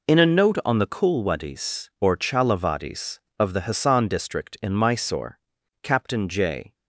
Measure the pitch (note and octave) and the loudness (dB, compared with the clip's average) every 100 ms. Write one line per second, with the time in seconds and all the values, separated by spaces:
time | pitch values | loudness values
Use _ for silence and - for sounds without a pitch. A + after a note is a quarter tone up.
0 | - D#3+ E3 E3+ G#3 F#3+ - A2+ G2+ - | 4 4 6 4 2 2 0 0 0 0
1 | F#3 D#3 G2 D#2+ D#2 C2+ - - - _ | 0 0 -2 -2 -6 -10 -10 -10 -14 _
2 | G2 F2 - B2+ B2+ G2 F2 D2 D2+ - | 0 2 0 0 2 2 0 -2 -8 -10
3 | - - _ _ G2+ F2+ F2+ G#2+ C#3+ B2+ | -12 -14 _ _ -2 0 -4 -2 2 4
4 | G#2+ F2+ - D#2+ - - G2 G2 A2+ A#2+ | 2 -2 -4 -8 -8 -8 -4 0 0 0
5 | - D#2 A#1 - _ _ _ _ - C3 | -4 -6 -6 -14 _ _ _ _ -2 -2
6 | - A#2+ F#2+ F2+ F2+ C2+ - _ | 0 -4 -2 -2 -2 -2 -12 _